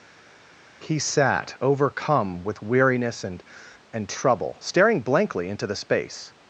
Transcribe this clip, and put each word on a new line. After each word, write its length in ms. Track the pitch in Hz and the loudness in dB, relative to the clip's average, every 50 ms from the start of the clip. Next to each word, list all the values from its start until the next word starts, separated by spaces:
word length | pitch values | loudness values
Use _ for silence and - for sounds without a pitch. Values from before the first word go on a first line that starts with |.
| _ - - - - - - - - - - - - - - - - | _ -20 -20 -20 -20 -20 -20 -20 -20 -20 -20 -20 -20 -20 -20 -20 -4
He 140 | - 160 | -4 -2
sat, 580 | 147 - - - 156 139 123 101 82 55 - - - | -2 -2 0 2 4 4 4 4 0 -2 -6 -8 -2
overcome 800 | - 135 143 135 143 127 - - - - 151 131 104 95 90 87 | 0 2 2 2 2 -2 -2 -4 0 0 2 2 2 -2 -6 -6
with 220 | 87 104 104 - 107 | -6 -6 -8 -8 -4
weariness 600 | 104 123 127 131 131 127 123 120 117 113 - - | 0 2 4 4 4 4 2 -2 -4 -6 -8 -10
and 200 | 98 90 85 - - - - - - - - _ _ - | -10 -10 -10 -14 -18 -20 -20 -20 -20 -20 -20 _ _ -6
and 160 | 113 104 - | -6 -6 -6
trouble, 480 | - - - 135 120 87 82 64 - - | -6 0 2 2 2 2 0 -6 -8 -10
staring 440 | - - - 170 190 226 226 156 107 | -12 0 4 4 4 4 4 0 0
blankly 440 | 127 131 165 214 208 - 92 87 | 2 2 2 2 0 -2 -4 -4
into 200 | 90 101 - - | -4 -6 -6 -4
the 80 | 101 101 | -4 -4
space. 580 | - - _ 131 98 65 - - - - - - _ - | -6 -2 _ 0 0 0 -4 -12 -18 -18 -20 -20 _ -20